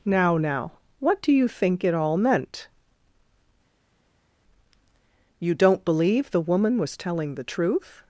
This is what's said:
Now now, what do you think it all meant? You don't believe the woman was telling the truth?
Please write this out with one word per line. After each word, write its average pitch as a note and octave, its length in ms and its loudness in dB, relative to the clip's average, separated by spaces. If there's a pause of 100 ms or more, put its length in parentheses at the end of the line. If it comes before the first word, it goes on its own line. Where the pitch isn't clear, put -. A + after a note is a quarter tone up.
Now F3+ 360 2
now, C#3+ 320 -4 (260)
what F4 240 -2
do - 100 0
you C4+ 160 4
think F#3 360 -2
it F3+ 100 2
all D#3 240 0
meant? G#3 500 -2 (2750)
You E3+ 160 -2
don't F#3+ 280 4
believe F3 460 0
the F3+ 100 0
woman G3+ 380 0
was D#3 180 -4
telling D#3+ 380 -6
the C3 100 -10
truth? - 640 -4